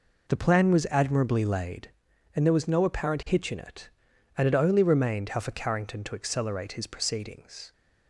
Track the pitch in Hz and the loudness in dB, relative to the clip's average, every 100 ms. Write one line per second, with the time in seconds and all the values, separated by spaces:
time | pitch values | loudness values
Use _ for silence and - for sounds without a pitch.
0 | _ _ _ 139 - 175 185 175 151 143 | _ _ _ 0 4 4 6 4 4 0
1 | 139 139 123 117 104 95 87 92 - _ | 2 2 2 2 2 -2 -4 -10 -16 _
2 | _ _ _ - 156 165 151 165 185 - | _ _ _ 0 4 2 2 0 0 -2
3 | 156 156 - 180 - 95 - - - _ | -4 -4 -2 -2 -2 -10 -12 -20 -20 _
4 | _ _ _ - 135 135 160 202 180 147 | _ _ _ 0 2 4 4 4 4 4
5 | 127 107 101 117 113 - - 110 104 104 | 2 -2 -4 -6 -6 -6 -4 -4 -6 -10
6 | 101 - - 131 110 98 95 - 104 - | -10 -10 -6 -4 -4 -6 -8 -10 -12 -6
7 | - 113 104 - - - - _ _ _ | -6 -4 -8 -16 -20 -20 -20 _ _ _